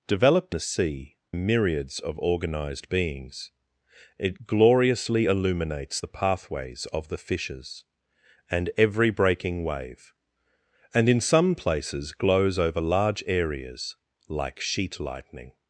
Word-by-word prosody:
Developed 140 - +4
the - - -3
sea 70 -3 -3
myriads 90 -7 0
of - - -7
organized 80 -5 -3
beings, 70 -8 -4 0.7
it 95 +5 -4
gloriously 115 0 +5
illuminates 85 -7 -1
the - - -8
pathways 95 -10 -4
of 80 0 -6
the - - -6
fishes, 65 -2 -7 0.6
and 85 0 -1
every 110 +1 +5
breaking 90 -3 +1
wave, 70 -6 -8 0.8
and 115 0 +4
in 120 -1 +6
some 165 - +5
places 75 - -4
glows 95 0 +2
over 80 0 +1
large 100 +5 +1
areas 70 -9 -3 0.3
like - - -6
sheet 95 -3 -3
lightning. 60 +1 -11
90 Hz, 115 wpm, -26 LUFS, 75-105 Hz, 0.8 s, in